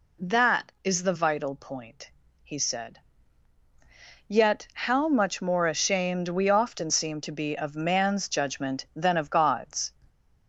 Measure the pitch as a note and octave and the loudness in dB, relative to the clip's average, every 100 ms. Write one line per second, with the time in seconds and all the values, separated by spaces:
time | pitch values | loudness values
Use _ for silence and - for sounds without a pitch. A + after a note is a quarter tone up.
0 | _ _ F3+ A#3 B3 G3 - _ F#3+ F3 | _ _ 0 4 4 2 -2 _ -4 -2
1 | F#3 E3 E3 D3+ C#3+ C3+ - C3+ A2+ - | -2 2 0 0 -4 -8 -12 -12 -12 -20
2 | - - _ _ - C#3+ - A#2 A2+ - | -20 -20 _ _ -12 -6 -4 -6 -10 -18
3 | _ _ _ _ _ _ _ _ - - | _ _ _ _ _ _ _ _ -20 -20
4 | - - _ G#3 G#3+ G#3 - - - C4 | -20 -20 _ 4 4 2 -6 -8 0 2
5 | D#4+ C4 G3 - F3+ F3+ E3+ D3+ - F#3+ | 4 2 2 -2 -2 2 2 0 0 0
6 | F3+ F3+ F3 F3 G3 G3+ A#3 - D#3+ D#3+ | 0 -2 -2 0 4 4 2 -4 -2 -2
7 | D#3+ D3+ D#3 D3+ D3+ D3+ D3+ D3+ E3 F#3 | -2 -6 -8 -6 -4 -4 -6 -4 0 2
8 | G3 G3+ - - C#3+ - C3+ C3 - - | 2 0 -2 -2 -2 -2 -4 -4 -8 -2
9 | F3+ E3+ D3 E3+ D3+ A#2+ - - - _ | 0 0 0 2 2 2 -4 -8 -8 _
10 | - _ _ _ | -20 _ _ _